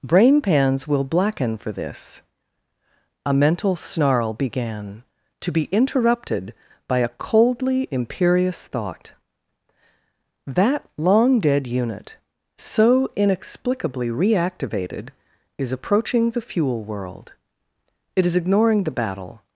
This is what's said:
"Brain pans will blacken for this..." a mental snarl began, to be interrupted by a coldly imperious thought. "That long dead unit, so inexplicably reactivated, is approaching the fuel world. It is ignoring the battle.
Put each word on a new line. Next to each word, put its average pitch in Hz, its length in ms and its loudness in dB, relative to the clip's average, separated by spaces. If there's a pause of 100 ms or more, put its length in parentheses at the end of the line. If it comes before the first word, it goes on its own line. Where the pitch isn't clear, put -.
"Brain 233 380 6
pans 135 460 2
will 139 160 0
blacken 139 560 -2
for 107 120 -8
this..." - 520 -10 (1000)
a 139 100 0
mental 165 400 2
snarl 127 580 0
began, 110 720 -6 (380)
to - 100 -4
be 156 140 0
interrupted 226 880 -2 (320)
by 127 100 0
a 120 160 0
coldly 254 800 0
imperious 175 760 -2
thought. - 480 -8 (1400)
"That 196 480 0
long 214 460 4
dead 143 260 2
unit, 120 480 -4 (420)
so 247 600 2
inexplicably 185 920 -2
reactivated, 123 1000 -2 (480)
is 127 160 -2
approaching 226 560 0
the 233 160 -4
fuel 127 380 -2
world. 98 500 -8 (840)
It 180 120 2
is 175 100 2
ignoring 202 460 2
the 156 100 -2
battle. 98 480 -4 (160)